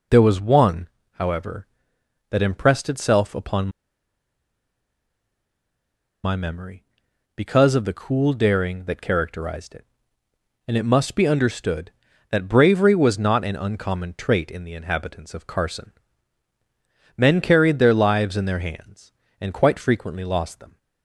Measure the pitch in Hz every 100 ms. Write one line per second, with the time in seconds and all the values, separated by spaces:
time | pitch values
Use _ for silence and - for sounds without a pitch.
0 | _ 120 110 95 104 143 113 87 90 _
1 | _ - 90 85 - 90 - _ _ _
2 | _ _ _ 104 98 98 139 131 - 135
3 | - 104 104 - - 101 95 - _ _
4 | _ _ _ _ _ _ _ _ _ _
5 | _ _ _ _ _ _ _ _ _ _
6 | _ _ 95 95 85 85 92 95 _ _
7 | _ _ _ - 104 131 139 131 98 -
8 | - 131 143 127 110 98 90 90 92 85
9 | - 90 82 - 82 80 - - _ _
10 | _ _ _ _ _ _ - 117 117 131
11 | 139 - 185 147 123 - 101 80 85 _
12 | _ _ _ 104 95 123 160 190 202 196
13 | 135 104 104 110 95 90 101 104 - 92
14 | 87 - - 104 80 90 85 85 82 80
15 | - - 80 80 - - 87 - - _
16 | _ _ _ _ _ _ _ _ _ _
17 | _ - 131 175 - 170 160 143 120 110
18 | 104 104 104 101 95 90 85 80 - -
19 | _ _ _ _ 98 - 139 - - 117
20 | 98 87 92 92 82 - - _ _ _